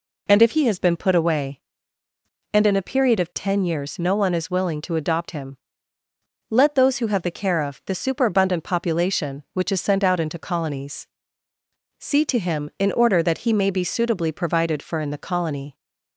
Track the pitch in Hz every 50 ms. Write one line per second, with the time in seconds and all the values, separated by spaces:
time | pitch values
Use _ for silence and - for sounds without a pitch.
0 | _ _ _ _ _ - 202 208 226 233 - 311 294 240 196 - - 175 170 -
1 | - 190 180 175 160 165 160 151 139 135 139 _ _ _ _ _ _ _ _ _
2 | _ _ _ _ _ _ _ _ _ _ - 214 208 208 196 196 185 - - 262
3 | 269 254 233 190 180 - _ - - 202 196 202 190 175 165 147 143 139 - -
4 | 165 175 196 214 202 185 175 165 156 - 180 185 190 180 156 151 - - 165 160
5 | 147 175 160 165 170 - - 147 135 135 135 _ _ _ _ _ _ _ _ _
6 | _ _ _ _ _ _ _ _ _ _ 220 233 277 294 _ 269 254 269 254 -
7 | 240 208 208 185 - 175 - - - 190 175 165 147 143 139 - _ - 185 -
8 | - 254 262 - 262 214 170 196 190 180 185 165 - - 180 170 - 175 160 170
9 | 175 190 185 - 160 139 135 139 - _ _ 180 185 - 196 185 - - 196 196
10 | 196 185 185 170 160 156 - 165 - - 180 170 165 156 143 135 139 143 - -
11 | - _ _ _ _ _ _ _ _ _ _ _ _ _ _ _ _ _ _ _
12 | - - - 294 311 - - 233 170 180 160 151 147 147 _ _ 196 202 - -
13 | 208 - 202 170 160 170 160 - - 233 220 208 196 196 175 185 180 - - -
14 | 233 233 214 170 170 160 151 - 180 160 170 165 165 165 156 147 - - - 156
15 | 151 143 143 - - - 185 175 175 160 143 139 139 143 - _ _ _ _ _
16 | _ _ _